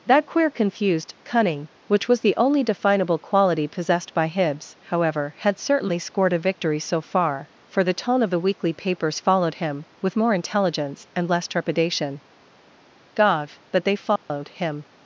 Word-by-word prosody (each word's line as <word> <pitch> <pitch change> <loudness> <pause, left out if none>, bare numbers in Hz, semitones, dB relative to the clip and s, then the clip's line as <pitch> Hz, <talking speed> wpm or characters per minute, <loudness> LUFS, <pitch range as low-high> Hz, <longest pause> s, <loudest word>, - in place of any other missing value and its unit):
That 280 +4 +6
queer 325 +1 +2
confused 200 - -1
cunning 170 -11 0 0.2
which 205 +1 +3
was 245 -1 +4
the 210 - +4
only 275 +4 +4
definable 200 -6 +2
quality 180 -5 +2
possessed 175 +1 -2
by 160 -2 +2
Hibbs 160 -4 -2
However 155 -4 -1
had 205 -2 +1
certainly 200 -12 0
scored 185 +1 0
a 175 - +2
victory 165 -4 -1
so 160 +2 -2
far, 155 -5 -1 0.2
for 195 - +1
the 185 0 +1
tone 245 +6 +1
of 220 - +1
the 175 -1 0
weekly 185 -2 0
papers 165 -2 -2
followed 185 -4 +2
him, 150 -4 -5 0.2
with 190 -1 -2
more 225 +1 +3
intelligence 175 -6 -1
and 175 0 -1
less 175 0 0
trepidation; 165 -4 -1 0.9
gov 180 -9 +2
but 185 -2 +2
they 200 +1 +2
followed 150 -9 -3
him. 150 -5 -6
180 Hz, 165 wpm, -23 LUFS, 160-200 Hz, 0.9 s, That